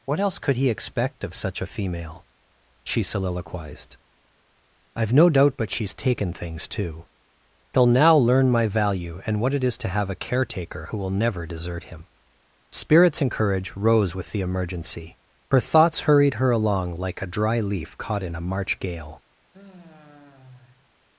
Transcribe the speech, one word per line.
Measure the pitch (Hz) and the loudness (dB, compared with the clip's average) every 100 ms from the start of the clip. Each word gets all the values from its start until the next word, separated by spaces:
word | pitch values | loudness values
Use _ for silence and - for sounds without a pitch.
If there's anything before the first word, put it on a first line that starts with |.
"What | - 160 | -4 -2
else | 202 - | 0 0
could | - | 0
he | 123 131 | 2 0
expect | 110 - - 131 _ | 0 -2 -2 -4 _
of | 90 | -8
such | - 101 - | -4 -4 -4
a | 95 | -6
female?" | - 98 85 80 80 _ _ _ _ _ _ | -4 -4 -4 -8 -12 _ _ _ _ _ _
she | - - | -4 -2
soliloquized. | 104 101 95 90 - 87 78 - - - _ _ _ _ _ _ _ _ _ | 0 -2 -2 -4 -8 -10 -10 -12 -14 -18 _ _ _ _ _ _ _ _ _
"I've | 117 110 | -4 2
no | 131 175 | 6 6
doubt | 135 143 - | 6 4 2
but | 110 | -4
she's | - 104 | -2 -4
taken | - 131 123 92 | -2 -2 0 -2
things, | 85 85 82 - | -4 -8 -6 -6
too. | - 90 78 - _ _ _ _ _ _ | -4 -4 -8 -16 _ _ _ _ _ _
He'll | 135 | 2
now | 123 123 160 156 | 4 6 6 6
learn | 117 131 131 | 4 4 4
my | 120 | 2
value | 113 104 104 98 85 82 - | 2 0 0 -2 -6 -8 -4
and | 107 | -2
what | 123 | 0
it | 139 | 0
is | 127 - | -2 -2
to | 98 | -4
have | 98 98 | -2 -4
a | 95 | -6
caretaker | - 127 127 - 85 - 85 | -4 -2 -2 -6 -8 -10 -8
who | 107 | -4
will | 95 | -2
never | 98 117 90 | 0 0 -2
desert | 82 82 85 85 | -6 -6 -6 -8
him." | - 82 85 _ _ _ _ _ _ | -10 -18 -18 _ _ _ _ _ _
Spirits | - - 160 175 - | -6 4 6 6 4
and | 135 | -2
courage | - 104 95 92 98 | 0 0 0 -2 0
rose | 107 113 95 | 4 4 2
with | 90 - | -2 -6
the | 101 | -4
emergency; | 92 92 90 87 - 87 85 - _ _ _ | -2 -2 -4 -4 -6 -6 -8 -18 _ _ _
her | 135 | 0
thoughts | - 160 165 - | 4 4 4 2
hurried | - 147 143 110 | 4 6 4 2
her | 131 | 2
along | 117 107 98 90 85 | 2 2 0 -2 -4
like | 92 - | -6 -6
a | 90 | -6
dry | 107 107 117 | -2 0 0
leaf | 101 98 78 - | 0 -4 -6 -10
caught | - 104 | -4 -4
in | 90 82 | -4 -4
a | |
March | 87 95 95 - | -4 -4 -4 -4
gale. | 92 85 76 - _ _ _ 190 196 180 165 156 147 147 143 139 131 127 127 _ _ _ _ | -4 -6 -10 -16 _ _ _ -20 -20 -20 -20 -20 -20 -20 -20 -20 -20 -20 _ _ _ _ _